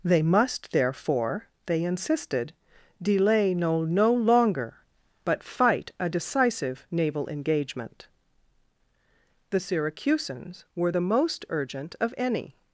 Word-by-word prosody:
They 175 -3 +4
must 210 +10 +2
therefore, 130 - 0 0.2
they 165 -2 0
insisted, 175 - -2 0.5
delay 200 +1 +3
no 165 -2 0
no 200 +8 +4
longer, 235 -2 +3 0.5
but - - 0
fight 245 -4 +2
a 180 - -1
decisive 175 - 0
naval 155 -4 -1
engagement. 145 -5 -4 1.4
The 190 - +2
Syracusans 185 - -3
were 175 0 +1
the 175 0 0
most 245 - +1
urgent 140 0 -5
of 230 +2 -1
any. 250 -2 -3
175 Hz, 110 wpm, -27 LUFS, 155-220 Hz, 1.4 s, They